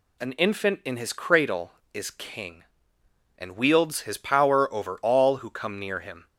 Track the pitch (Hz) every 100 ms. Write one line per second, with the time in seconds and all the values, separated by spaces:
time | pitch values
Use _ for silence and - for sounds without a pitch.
0 | _ _ 127 135 185 208 208 196 139 120
1 | 117 - - 170 131 90 85 _ _ -
2 | - - - - 92 82 _ _ _ _
3 | _ _ _ _ 92 92 131 160 160 151
4 | - 101 - 139 143 139 135 107 92 95
5 | 113 127 135 135 113 - 110 101 98 92
6 | 95 85 _